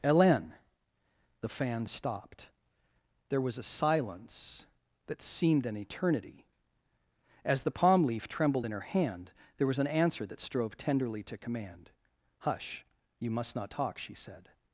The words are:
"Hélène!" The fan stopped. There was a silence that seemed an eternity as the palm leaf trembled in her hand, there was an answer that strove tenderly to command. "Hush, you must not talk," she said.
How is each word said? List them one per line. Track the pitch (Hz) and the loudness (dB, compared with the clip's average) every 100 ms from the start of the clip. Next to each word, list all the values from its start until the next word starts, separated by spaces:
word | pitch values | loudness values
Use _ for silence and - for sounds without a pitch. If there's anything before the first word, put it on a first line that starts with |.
"Hélène!" | 143 160 185 127 - - _ _ _ _ _ _ _ _ | 6 8 8 6 2 -16 _ _ _ _ _ _ _ _
The | 113 | -10
fan | - 131 117 | -4 -4 -2
stopped. | 113 - 131 101 - - - _ _ _ _ _ _ _ _ | -4 -6 -6 -6 -10 -20 -20 _ _ _ _ _ _ _ _
There | 139 | -2
was | 131 113 | 0 -2
a | |
silence | 110 - 151 160 113 90 113 - - - - _ _ _ - | -2 2 4 2 0 -8 -12 -10 -10 -12 -16 _ _ _ -12
that | 156 | -6
seemed | - - 165 151 120 | -2 2 4 4 2
an | 107 | -6
eternity | 101 - 185 135 - - _ _ _ _ _ _ _ _ _ _ | -10 0 2 2 -2 -20 _ _ _ _ _ _ _ _ _ _
as | - 139 | -2 0
the | - | 0
palm | - 180 185 | 4 6 6
leaf | 143 113 - | 4 0 -6
trembled | - 156 135 | 0 2 2
in | 117 | -2
her | 104 | -6
hand, | - 190 143 90 92 _ - _ | -2 0 0 -4 -12 _ -20 _
there | 135 | 0
was | 131 | 2
an | 139 | 0
answer | 156 170 - 101 | 2 2 0 -8
that | - | -8
strove | - 127 113 - | -4 -2 -2 -4
tenderly | - 135 123 107 | 0 0 0 -6
to | 101 101 | -8 -10
command. | 120 120 101 85 85 _ _ _ _ _ | -6 -6 -8 -14 -20 _ _ _ _ _
"Hush, | - 117 - - _ _ _ _ | -4 -4 -8 -14 _ _ _ _
you | 117 | -4
must | 113 117 | -2 -2
not | 120 101 | -6 -6
talk," | - 131 - | -4 -4 -4
she | - | -14
said. | - - 87 _ _ _ | -12 -14 -16 _ _ _